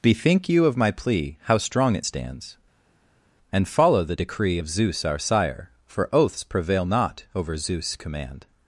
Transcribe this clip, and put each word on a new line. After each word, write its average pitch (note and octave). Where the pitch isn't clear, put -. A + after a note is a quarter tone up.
Bethink D#3
you E3+
of C#3
my A#2
plea, E2+
how A2+
strong B2
it -
stands, -
And G2
follow D3
the E2
decree F2+
of D#2
Zeus F#2
our D2+
sire, F2+
For -
oaths C#3
prevail F#2
not G#2
over E2
Zeus' E2
command. C#2